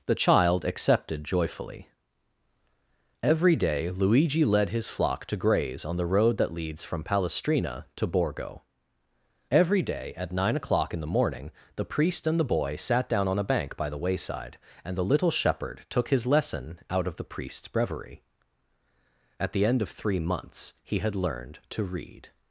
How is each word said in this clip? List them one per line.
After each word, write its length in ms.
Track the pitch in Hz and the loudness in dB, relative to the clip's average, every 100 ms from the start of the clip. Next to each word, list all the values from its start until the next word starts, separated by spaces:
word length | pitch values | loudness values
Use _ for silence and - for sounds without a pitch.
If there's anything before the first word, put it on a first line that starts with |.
| - | -2
The 80 | |
child 500 | 117 - 135 87 90 | 0 6 6 6 4
accepted 580 | - - - 120 - 76 | 0 0 2 2 2 -6
joyfully. 640 | 76 90 82 - 53 52 - _ _ _ _ _ _ _ _ _ _ _ _ _ | 0 0 0 -4 -10 -12 -18 _ _ _ _ _ _ _ _ _ _ _ _ _
Every 340 | 123 160 180 | 0 4 4
day 360 | 139 87 73 85 | 4 2 2 -2
Luigi 520 | 92 98 120 160 151 | 2 4 6 4 2
led 260 | 135 101 101 | 4 4 2
his 200 | 113 - | -2 -4
flock 360 | - 78 65 - | 0 0 0 -6
to 100 | 98 | 0
graze 480 | 107 104 69 64 | 2 2 0 -4
on 120 | 80 87 | -4 -2
the 100 | 87 | 2
road 300 | 98 113 113 | 4 4 2
that 160 | 104 | -2
leads 300 | 85 80 78 | -2 -6 -6
from 200 | - 82 | -6 -6
Palestrina 800 | 73 101 90 - - 156 80 62 - - | -2 0 0 -2 0 0 0 -6 -12 -4
to 100 | 85 | 0
Borgo; 560 | 90 80 69 53 50 _ _ _ _ _ _ _ _ _ | 0 0 -4 -10 -10 _ _ _ _ _ _ _ _ _
every 320 | 143 175 196 | 2 4 2
day, 320 | 98 69 69 - | 0 -4 -6 -8
at 140 | 90 | -4
nine 240 | 92 98 | 0 0
o'clock 400 | 135 - 87 76 | 0 0 0 2
in 60 | 85 | -4
the 120 | 78 | -2
morning, 380 | 107 107 65 71 _ - | 0 0 -2 -10 _ -14
the 100 | - | -8
priest 400 | 104 - 170 - | -4 0 0 0
and 140 | 160 165 | -2 0
the 120 | 135 | 2
boy 260 | 82 71 73 | 0 0 -2
sat 320 | - 123 - | 0 0 2
down 180 | 107 98 | 0 2
on 100 | 95 | 0
a 120 | 101 | 0
bank 280 | 123 69 - | -2 -2 -6
by 140 | 73 | -6
the 120 | 73 | -2
wayside, 540 | 87 92 - - 60 - _ - | -2 -2 -2 -6 -10 -16 _ -14
and 140 | - 92 | -6 -2
the 80 | |
little 260 | 92 143 175 | 2 4 2
shepherd 500 | - - 78 64 60 - | 2 0 0 -6 -10 -4
took 220 | 127 - | -2 2
his 160 | 131 | 0
lesson 540 | 117 147 - 76 67 85 - | 2 0 0 -6 -8 -12 -4
out 160 | 92 | -2
of 120 | 87 85 | -2 -6
the 140 | - | -10
priest's 360 | - 65 - - | -8 -6 -8 -4
breviary. 560 | 113 117 73 - - _ _ _ _ _ _ _ _ _ _ _ _ | -2 -2 -4 -8 -16 _ _ _ _ _ _ _ _ _ _ _ _
At 140 | 98 | -2
the 140 | 98 104 | 2 2
end 160 | 127 | 2
of 60 | 98 | 0
three 300 | - 107 92 | -2 -2 0
months 540 | 82 90 - - - - | 0 -2 -4 -6 -6 -8
he 140 | - 98 | -4 -2
had 180 | 107 | -2
learned 440 | 98 90 62 64 - _ | 0 -2 -4 -10 -16 _
to 140 | - | -6
read. 480 | 95 90 52 52 - _ _ | -4 -4 -8 -16 -20 _ _